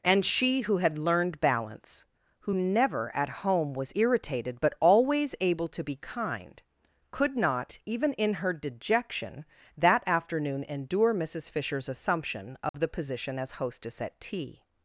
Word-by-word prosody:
And 190 +1 +5
she 255 +1 +5
who 210 -4 +1
had 165 -4 +1
learned 170 0 +1
balance, 115 -5 -1 0.4
who 200 - -3
never 190 - +1
at 145 0 -3
home 175 -8 +1
was 135 0 -3
irritated 145 - 0
but 150 - +1
always 260 - +5
able 170 -2 +1
to 165 - -6
be 145 -1 -6
kind, 225 - -7 0.5
could 275 -2 0
not, 130 - 0
even 240 +7 0
in 210 -2 0
her 185 +1 -1
dejection, 150 - -2 0.3
that 175 +4 +6
afternoon 160 -5 -1
endure 180 +12 +1
Missus 165 -3 -1
Fisher's 140 -3 -2
assumption 130 -2 -1
of 150 -1 -5
the 165 - 0
position 135 -3 -4
as 130 0 -1
hostess 120 -2 -4
at - - -8
tea. - - -7
165 Hz, 150 wpm, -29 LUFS, 140-205 Hz, 0.5 s, that